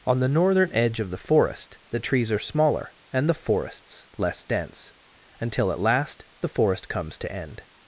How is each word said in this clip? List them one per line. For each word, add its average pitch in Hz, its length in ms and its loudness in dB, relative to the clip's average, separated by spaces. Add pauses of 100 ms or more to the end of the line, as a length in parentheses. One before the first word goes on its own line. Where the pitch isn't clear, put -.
On 127 140 2
the 127 100 2
northern 180 440 4
edge 117 260 2
of 98 120 -4
the 90 60 -4
forest - 640 2 (120)
the 120 80 -2
trees 117 320 0
are 104 80 2
smaller 151 560 0 (160)
and 135 180 0
the 165 60 2
forests - 720 -4 (100)
less 90 280 -2
dense, - 480 -4 (480)
until 117 300 0
at 67 100 -2
last 123 440 0 (160)
the - 80 -2
forest 101 400 0
comes 80 280 -6
to - 140 -8
end. 82 320 -10 (240)